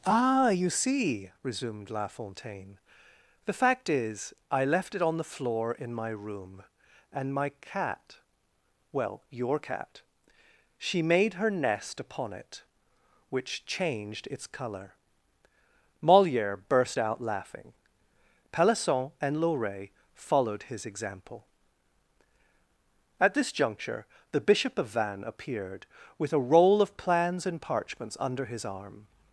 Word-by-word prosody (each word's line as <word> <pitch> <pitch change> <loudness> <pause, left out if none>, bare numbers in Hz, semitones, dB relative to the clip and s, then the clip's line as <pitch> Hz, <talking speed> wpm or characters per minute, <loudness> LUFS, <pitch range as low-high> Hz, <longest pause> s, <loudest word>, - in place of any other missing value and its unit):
"Ah, 255 +3 +6
you 180 -3 +2
see," 210 - +1
resumed 110 -4 -6
La 105 -2 -3
Fontaine, 100 -2 -13 0.7
"the 210 - -1
fact 255 0 +3
is, 115 - -2 0.2
I 135 -1 +2
left 180 +7 +1
it 200 - -3
on 165 -1 +2
the 160 -1 -6
floor 115 -3 -2
in 120 0 -10
my 115 -1 -5
room, 100 -3 -10 0.5
and 135 0 -4
my 140 +1 -1
cat" 140 0 -6 0.7
"Well, - - -3
your 125 +5 -2
cat" - - -9 0.8
"She 175 -4 0
made 180 +5 +5
her 220 +4 +1
nest 130 - -1
upon - - -7
it, - - -14 0.7
which 130 -1 -4
changed 110 - -4
its - - -8
color." 100 -7 -10 1.1
Moliere 155 - +7
burst 125 +6 +2
out 110 +2 0
laughing; 110 -3 -7 0.8
Pelisson 165 - +3
and 145 +2 -1
Loret 100 -12 -1 0.2
followed 115 -8 +1
his 115 -6 -10
example. 100 -3 -10 1.7
At 195 +6 +6
this 295 -3 +2
juncture, - - -2 0.2
the - - +1
bishop 210 +6 +4
of - - +1
Vannes 105 -2 -3
appeared, 100 -5 -8 0.3
with 150 +1 -2
a 150 - +5
roll 170 +10 +8
of 200 0 +2
plans 175 0 +1
and 170 -5 -3
parchments 115 -5 -5
under 135 0 -2
his 120 -4 -8
arm. 100 +2 -11
130 Hz, 125 wpm, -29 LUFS, 105-175 Hz, 1.7 s, roll